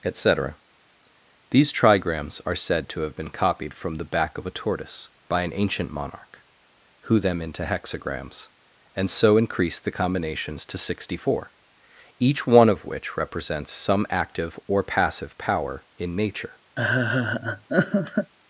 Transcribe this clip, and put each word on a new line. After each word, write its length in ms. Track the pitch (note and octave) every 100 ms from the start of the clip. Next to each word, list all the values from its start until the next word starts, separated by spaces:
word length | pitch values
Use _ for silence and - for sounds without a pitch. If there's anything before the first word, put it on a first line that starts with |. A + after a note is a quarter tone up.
Et 120 | F#2+
cetera. 420 | - G#2+ D#2+ C#2 D2+ _ _ _ _ _ _ _ _ _
These 220 | B2+ D3
trigrams 680 | - A2+ G2+ F2+ D#2+ D2+ -
are 100 | -
said 340 | F2+ - E2 D2
to 120 | -
have 140 | D#2
been 140 | - D#2+
copied 440 | - F#2 - D2+
from 220 | - F2
the 100 | D#2+
back 320 | - E2+ D#2+ -
of 80 |
a 60 | F2+
tortoise 580 | - A2 E2+ - - - _ _
by 140 | F2
an 100 | F2
ancient 380 | - G2+ - E2+
monarch, 520 | C#2+ C#2+ - - - _ _ _ _ _ _
who 180 | - A2
them 220 | F#2 F2
into 220 | E2 -
hexagrams, 880 | D#2+ F#2 - - - C2 C#2 - - _ _ _ _
and 140 | - F#2+
so 260 | - G#2+
increased 480 | G#2+ A2+ - E2+ -
the 80 | -
combinations 760 | - F2+ F#2 D#2+ D2+ - D2 -
to 100 | -
sixty 400 | - E2+ -
four, 380 | F2 - - - _ _ _ _ - - _
each 260 | B2+ D3
one 240 | - A#2 A2+
of 160 | F#2+
which 320 | - C#2+ - -
represents 540 | D#2 E2+ - D2+ C#2+
some 340 | - - G2+ -
active 480 | F#2 E2+ - E2 - -
or 160 | G2
passive 520 | - - F2+ - D#2 -
power 460 | - F#2+ C2+ C2+ _ -
in 180 | F2
nature. 440 | F2 G#2+ - - - _ - A#2 B2+ A#2 C3 A2+ A2+ A2+ - _ F3 - G3+ E3+ - - _